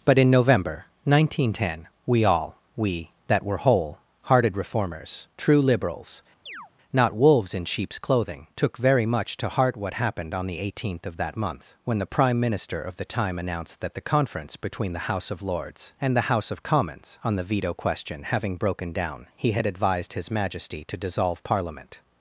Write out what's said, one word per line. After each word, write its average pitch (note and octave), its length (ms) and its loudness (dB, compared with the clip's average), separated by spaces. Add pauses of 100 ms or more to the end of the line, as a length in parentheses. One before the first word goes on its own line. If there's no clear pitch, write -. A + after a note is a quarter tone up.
But C3+ 140 6
in C3 140 8
November, A#2 540 4 (200)
nineteen C#3+ 480 4
ten, E2 380 -4 (160)
we A#2+ 180 4
all E2 380 2 (160)
we F2+ 340 -2 (160)
that G#2 160 2
were G2+ 140 -2
whole F2+ 420 2 (220)
hearted A#2 340 4
reformers, F2 800 -4
true D3 260 4
Liberals, G#2 600 -2 (720)
not A#2+ 220 2
wolves A#2+ 400 4
in F2+ 100 -4
sheep's - 340 -4
clothing, F#2 580 -2
took - 200 0
very B2+ 300 4
much A2+ 300 -2
to - 120 -4
heart B2+ 280 0
what G2 180 -6
happened F#2+ 400 -4
on F#2 140 -2
the F2 100 -6
eighteenth F#2+ 480 -6
of E2+ 100 -8
that E2 200 -4
month, F2+ 380 -6 (100)
when A2+ 160 0
the F#2+ 60 -2
Prime B2 340 2
Minister G2 420 -2
of F2+ 140 -10
the F#2 80 -8
time F#2+ 340 -4
announced F2 420 -6
that - 140 -8
the - 60 -8
Conference - 560 -2
between G2 380 -6
the E2+ 120 -8
House F#2+ 240 -4
of F2+ 120 -8
Lords F2 580 -6
and C3 160 0
the A#2+ 120 2
House A2+ 220 0
of - 140 -8
Commons G2+ 580 -2
on A2 140 0
the F2+ 80 -2
Veto F#2 280 -2
question E2 520 -4
having G#2 320 -4
broken F#2 340 -2
down D#2+ 460 -6
he A#2 160 0
had G#2+ 140 -2
advised F#2+ 480 -2
His - 160 -6
Majesty F2+ 560 -4
to - 100 -8
dissolve F2+ 480 -2
Parliament. F2 560 -4 (220)